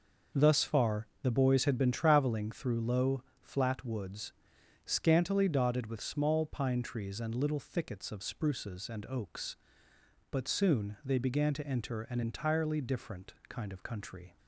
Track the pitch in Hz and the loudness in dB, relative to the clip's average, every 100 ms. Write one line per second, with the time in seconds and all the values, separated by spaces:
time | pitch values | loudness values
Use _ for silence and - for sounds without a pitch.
0 | _ _ _ 143 151 151 - 139 117 107 | _ _ _ 4 4 4 2 2 2 0
1 | - _ 131 117 131 135 - 127 127 120 | -4 _ 0 4 6 6 4 2 2 4
2 | 160 147 131 110 107 - 127 117 113 127 | 6 6 4 0 -4 -4 -2 0 0 2
3 | 131 135 - _ - - 127 131 120 110 | 2 -2 -6 _ -6 0 0 0 -4 -4
4 | 95 101 - _ _ _ _ _ - - | -4 -8 -12 _ _ _ _ _ -6 0
5 | - 160 175 196 196 139 123 123 110 110 | 4 4 4 2 2 2 2 0 -4 -8
6 | - - 147 160 156 - 131 123 120 117 | -6 -2 0 0 -2 -2 0 0 -2 -6
7 | 98 98 113 117 147 151 - 175 - 104 | -6 -4 -4 0 0 -2 -2 -6 -4 -10
8 | - 101 - - 151 135 101 90 - 113 | -8 -8 -8 -2 -2 -2 -6 -8 -8 -8
9 | 101 131 101 - - - _ _ _ _ | -6 -6 -6 -8 -12 -12 _ _ _ _
10 | _ _ _ 135 127 - 196 123 101 104 | _ _ _ -4 -2 2 4 4 0 -6
11 | 131 131 127 135 147 143 143 127 - 113 | -2 0 2 2 0 0 -2 -4 -2 -6
12 | 110 120 117 - 156 160 156 156 123 127 | -4 -2 -2 -2 -2 0 0 -2 -2 -4
13 | - 90 - - _ - 107 92 - 110 | -4 -10 -12 -20 _ -8 -6 -8 -8 -8
14 | - 92 87 _ | -8 -14 -16 _